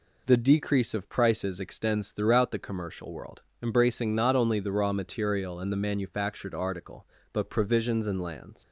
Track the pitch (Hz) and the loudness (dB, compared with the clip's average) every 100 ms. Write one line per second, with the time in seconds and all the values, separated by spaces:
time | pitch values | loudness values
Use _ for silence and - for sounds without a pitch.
0 | _ _ - 123 120 151 - 139 117 107 | _ _ 4 4 6 4 4 0 2 -4
1 | - - 117 113 101 92 95 - 110 107 | -4 2 2 2 -2 -6 -8 -4 -2 0
2 | 101 - 107 123 123 104 - 92 85 - | -2 -2 2 4 2 -4 -6 -6 -8 -10
3 | - 82 58 - _ _ 120 117 120 - | -12 -10 -12 -16 _ _ 0 4 4 2
4 | 110 110 120 131 117 107 98 101 101 101 | 0 2 2 2 2 2 0 0 2 0
5 | 95 - 104 101 92 87 95 98 104 104 | -4 -4 -2 -2 -2 -6 -4 -2 0 -2
6 | 98 104 101 - 95 80 92 87 - 58 | -4 -2 -4 -4 -8 -4 -4 -4 -10 -18
7 | _ _ _ 110 101 - 101 117 117 113 | _ _ _ -6 -2 -2 2 2 2 -2
8 | 107 95 87 78 95 98 - | 0 -2 -4 -6 -14 -20 -20